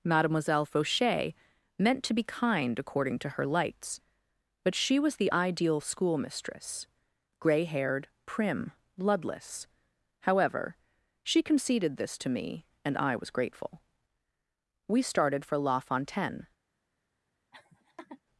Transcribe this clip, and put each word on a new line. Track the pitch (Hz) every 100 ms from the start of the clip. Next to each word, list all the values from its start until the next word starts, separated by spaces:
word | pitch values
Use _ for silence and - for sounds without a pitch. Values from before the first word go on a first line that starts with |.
Mademoiselle | 175 160 160 160 151 151
Fauchet | 147 147 151 - 240 - 156 - _ _ _ -
meant | 208 262
to | -
be | 226
kind | 220 - 240 190 127 113
according | 143 143 135 120
to | 143
her | -
lights, | 139 165 147 - - - _ _ _ _ _ _
but | 185
she | - - 269
was | 302
the | - 196
ideal | 175 180 175 170 151
schoolmistress, | - - 180 156 - - - - - - - _ _ _ _ _
grey | 165 151
haired, | 170 147 135 135 147 _
prim, | - - 208 139 - _ _ -
bloodless; | 190 202 135 - - - - _ _ _ _ _
however | - 190 151 - - - _ _ _ _
she | - 330
conceded | - 294 - 240 165 127
this | 101 -
to | 135
me | 120 80 165 - _
and | 143 135
I | 139 120
was | -
grateful. | - 123 - - - _ _ _ _ _ _ _ _ _ _ -
We | 233
started | 254 - 147 139
for | - 147
La | 143 127
Fontaine. | - 131 143 - 160 - - _ _ _ _ _ _ _ _ _ _ - _ _ _ - - 277 _